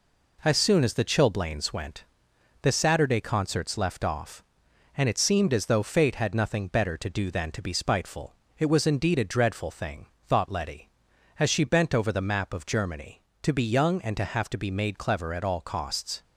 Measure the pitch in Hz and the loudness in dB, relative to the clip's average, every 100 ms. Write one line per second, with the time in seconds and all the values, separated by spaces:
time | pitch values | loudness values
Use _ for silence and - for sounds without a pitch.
0 | _ _ _ _ 156 143 - 196 120 - | _ _ _ _ 2 2 6 6 6 2
1 | 113 - 131 95 82 76 - 98 73 - | 0 4 4 4 -4 -4 -6 -6 -8 -12
2 | - _ _ _ _ _ 143 - 156 160 | -20 _ _ _ _ _ 0 2 2 4
3 | 139 113 - 107 92 - 80 - 92 - | 4 2 0 -2 0 -4 -4 -2 -4 -2
4 | 92 76 - - _ _ _ _ _ - | -4 -4 -10 -18 _ _ _ _ _ -2
5 | 135 - - 202 196 117 - 113 104 175 | -2 0 2 2 4 2 2 2 2 2
6 | 143 - 110 107 107 110 95 117 95 80 | 2 2 -2 0 -2 -2 -2 -2 -2 -4
7 | 95 104 95 92 80 - 95 87 - 104 | -6 -4 -2 -2 -6 -8 -6 -4 0 -2
8 | - - - _ _ _ 156 156 156 143 | -2 -12 -14 _ _ _ 2 2 2 2
9 | 165 160 101 123 117 - 82 - 87 71 | 2 0 0 2 2 0 -10 -8 -10 -10
10 | - _ _ 117 92 95 76 71 - _ | -18 _ _ 0 0 -4 -6 -12 -20 _
11 | _ _ _ - 151 - 147 170 170 123 | _ _ _ -2 0 2 2 2 4 2
12 | 110 95 95 104 95 90 - 113 95 76 | 0 -2 0 -2 -4 -8 -2 -2 -2 -6
13 | 76 - _ _ - 139 117 120 160 185 | -14 -20 _ _ -2 0 2 4 4 0
14 | 113 104 98 123 104 101 101 95 104 98 | -2 -2 -2 -2 -2 -4 -2 0 -2 -2
15 | - 101 82 85 98 87 - 85 69 - | -2 -2 -2 -2 -2 -2 -4 -6 -4 -8
16 | - - _ | -8 -12 _